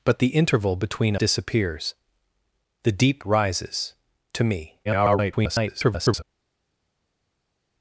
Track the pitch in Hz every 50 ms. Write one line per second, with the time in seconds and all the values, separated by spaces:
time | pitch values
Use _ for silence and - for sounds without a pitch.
0 | _ 131 120 - 127 127 - 156 170 - - 113 101 98 92 92 110 101 - -
1 | 117 110 104 98 110 104 - - 95 - - 113 101 87 80 - - - - _
2 | _ _ _ _ _ _ _ _ _ _ _ _ _ _ _ _ - 117 101 90
3 | 127 135 135 - - 95 104 110 104 98 87 - - - - - - - - _
4 | _ _ _ _ _ _ - - 123 113 101 85 78 - _ _ _ 104 - 98
5 | 104 101 104 98 104 95 - - 107 98 - 117 110 101 - - - 127 98 87
6 | - 123 107 - - _ _ _ _ _ _ _ _ _ _ _ _ _ _ _
7 | _ _ _ _ _ _ _ _ _ _ _ _ _ _ _ _